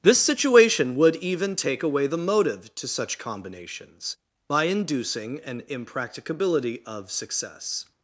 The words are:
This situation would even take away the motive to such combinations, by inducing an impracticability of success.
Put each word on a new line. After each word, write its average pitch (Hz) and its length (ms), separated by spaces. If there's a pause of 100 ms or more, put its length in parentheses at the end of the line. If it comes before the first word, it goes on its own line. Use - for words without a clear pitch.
This 233 160
situation 226 760
would 160 220
even 180 380
take 139 300
away 139 240
the 151 80
motive 170 600
to - 120
such - 300
combinations, 92 960 (320)
by 147 160
inducing 147 760
an 120 260
impracticability 131 1160
of 104 260
success. - 760 (180)